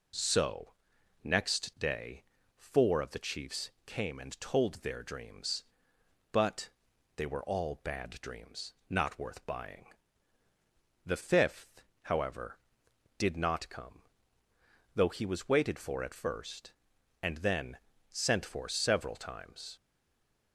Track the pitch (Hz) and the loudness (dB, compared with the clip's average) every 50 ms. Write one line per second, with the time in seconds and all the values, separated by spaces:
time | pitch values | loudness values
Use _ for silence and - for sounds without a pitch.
0 | _ _ - - - - - 98 80 64 50 50 - - _ _ _ _ _ _ | _ _ -6 -4 0 4 4 4 4 4 0 -6 -12 -16 _ _ _ _ _ _
1 | _ _ _ _ - 73 82 98 - - - - - - _ - - 76 67 57 | _ _ _ _ 0 2 2 2 4 2 -2 -2 -4 -6 _ -2 -2 -2 -2 -2
2 | 58 60 64 - _ _ _ _ _ _ _ _ - - - 143 127 104 87 76 | -6 -12 -14 -16 _ _ _ _ _ _ _ _ -20 4 6 6 8 8 6 4
3 | 69 - - 82 - - - - 67 67 - - - - _ _ _ - - - | 2 -2 -6 -8 -6 -6 -6 -6 -8 -8 -8 -8 -8 -10 _ _ _ -8 -4 -4
4 | 107 87 135 131 131 135 - _ - - - 135 127 101 78 - - - 64 60 | -4 -4 -4 -8 -10 -12 -12 _ -6 2 4 4 4 4 0 -4 -6 -6 -6 -6
5 | 58 - 69 65 58 53 50 50 50 - - - - _ _ _ _ _ _ _ | -8 -10 -10 -10 -10 -14 -16 -8 -6 -4 -4 -4 -6 _ _ _ _ _ _ _
6 | _ _ _ _ _ _ - 107 107 104 - - - - _ _ _ _ _ _ | _ _ _ _ _ _ 4 4 4 4 2 -4 -14 -14 _ _ _ _ _ _
7 | _ _ _ - 78 71 71 69 - - 95 92 87 76 71 - _ 76 71 67 | _ _ _ -4 -2 -2 -2 -4 -2 0 0 0 0 -2 -4 -4 _ -4 -4 -4
8 | 64 62 - - - 64 62 57 55 - - - - - _ _ _ _ 92 92 | -6 -10 -12 -12 -10 -10 -10 -12 -14 -14 -12 -12 -12 -12 _ _ _ _ 2 2
9 | 78 69 - - 69 60 - - _ - 69 62 58 50 50 - - - - _ | 2 2 0 -6 -8 -8 -10 -10 _ -4 -4 -4 -4 -10 -12 -16 -20 -20 -20 _
10 | _ _ _ _ _ _ _ _ _ _ _ _ _ _ _ _ _ _ _ _ | _ _ _ _ _ _ _ _ _ _ _ _ _ _ _ _ _ _ _ _
11 | _ 87 90 - - - 180 175 113 78 - - - _ _ - _ _ _ _ | _ -2 -2 -2 2 4 6 6 6 4 2 -8 -20 _ _ -20 _ _ _ _
12 | _ - 85 78 69 65 64 62 60 - - _ _ _ _ _ _ _ _ _ | _ 0 2 2 2 0 -4 -8 -10 -10 -10 _ _ _ _ _ _ _ _ _
13 | _ _ _ _ 107 95 80 82 85 85 80 80 - - - - 62 62 - - | _ _ _ _ 2 2 2 2 2 2 2 0 -4 -8 -12 -12 -12 -14 -18 -20
14 | _ _ _ _ _ _ _ _ _ _ _ _ _ _ _ _ _ _ _ 104 | _ _ _ _ _ _ _ _ _ _ _ _ _ _ _ _ _ _ _ 4
15 | 95 87 - - 113 95 95 - - - 135 147 147 117 82 - - - 67 65 | 4 4 4 -2 -2 -2 -2 -4 2 4 4 4 4 2 -2 -4 -4 -4 -4 -4
16 | 65 - - - - - 60 57 57 - - - - - _ _ _ _ _ _ | -4 -6 -8 -4 -4 -4 -4 -4 -8 -12 -14 -14 -16 -18 _ _ _ _ _ _
17 | _ _ _ _ - 87 80 78 85 101 95 80 67 62 64 - _ _ _ _ | _ _ _ _ -4 -4 -4 0 2 2 2 2 -2 -6 -12 -16 _ _ _ _
18 | _ _ - - - - 120 98 - - - 69 62 60 - - - - 110 90 | _ _ -6 -2 2 4 4 2 2 -4 -8 -8 -6 -4 -4 0 4 4 4 4
19 | - 62 - - - - 62 52 50 50 - - - - - _ _ _ _ _ | 2 -4 -8 -8 -10 -10 -10 -10 -14 -14 -16 -14 -14 -14 -14 _ _ _ _ _
20 | _ _ _ _ _ _ _ _ _ _ | _ _ _ _ _ _ _ _ _ _